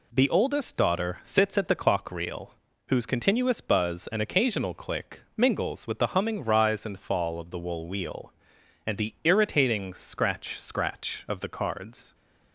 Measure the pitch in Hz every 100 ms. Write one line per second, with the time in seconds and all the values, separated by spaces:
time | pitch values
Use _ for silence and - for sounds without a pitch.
0 | _ 120 131 170 240 285 - - 98 87
1 | 90 90 - - 196 - 185 92 - 101
2 | - 87 87 - 95 _ _ _ _ 127
3 | - 120 196 226 254 240 - 98 87 87
4 | - 107 107 180 247 175 98 87 - 80
5 | - - _ - 254 180 98 71 - 110
6 | 120 180 214 214 113 110 110 107 110 98
7 | - 95 85 85 85 87 87 85 82 101
8 | 82 - - _ _ _ _ _ - 104
9 | 107 _ 160 196 208 151 131 107 95 90
10 | - - 107 92 - - - - 85 -
11 | - - - 95 90 - 95 - 104 120
12 | - _ _ _ _